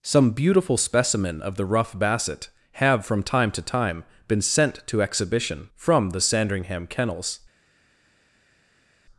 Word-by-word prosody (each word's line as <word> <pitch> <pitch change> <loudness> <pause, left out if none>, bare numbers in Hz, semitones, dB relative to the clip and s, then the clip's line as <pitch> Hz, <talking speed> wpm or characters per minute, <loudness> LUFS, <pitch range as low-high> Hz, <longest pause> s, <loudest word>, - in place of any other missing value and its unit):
Some 135 -5 +5
beautiful 175 - +2
specimen 105 -12 +1
of 95 -1 -7
the 100 - -2
rough 110 +1 -1
Basset 105 +3 -2 0.2
have 135 -7 +3
from 105 0 -2
time 105 +3 +1
to - - -6
time 100 -10 -3 0.2
been 110 -2 +1
sent 130 +8 +2
to 110 -4 0
exhibition 105 +1 -2
from 155 - +2
the 95 0 -5
Sandringham 95 -4 0
kennels. - - -4
110 Hz, 130 wpm, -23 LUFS, 95-125 Hz, 0.2 s, Some